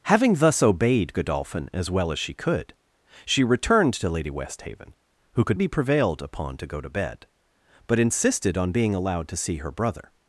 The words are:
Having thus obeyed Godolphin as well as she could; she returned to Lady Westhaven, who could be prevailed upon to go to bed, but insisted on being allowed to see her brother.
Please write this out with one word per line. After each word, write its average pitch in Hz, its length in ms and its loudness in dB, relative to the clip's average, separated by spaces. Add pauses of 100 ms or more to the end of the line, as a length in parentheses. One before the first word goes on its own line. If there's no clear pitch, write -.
Having 214 320 4
thus 151 260 4
obeyed 117 520 4
Godolphin 73 600 -4
as 87 160 -4
well 90 220 0
as 73 80 -4
she - 140 -8
could; - 400 -4 (520)
she - 180 2
returned 127 520 4
to - 140 -2
Lady 80 200 -2
Westhaven, - 640 -10 (400)
who 117 120 2
could 117 160 0
be 190 100 2
prevailed 127 540 0
upon 69 340 -8
to - 100 -12
go 73 140 -8
to 67 80 -14
bed, 67 380 -6 (600)
but 113 120 2
insisted 117 580 2
on 90 160 0
being 107 220 2
allowed 90 340 -2
to 92 80 -8
see 85 200 -4
her 76 140 -8
brother. - 400 -4 (180)